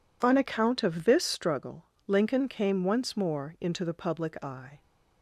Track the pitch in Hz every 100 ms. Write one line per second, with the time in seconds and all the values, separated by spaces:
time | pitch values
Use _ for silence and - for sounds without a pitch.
0 | _ _ 247 269 254 - 226 254 190 165
1 | 190 240 - - 175 139 123 143 _ _
2 | - 196 214 262 269 - 196 190 180 233
3 | 254 - 180 151 143 165 180 170 170 160
4 | 180 160 160 - 143 131 131 143 _ _
5 | _ _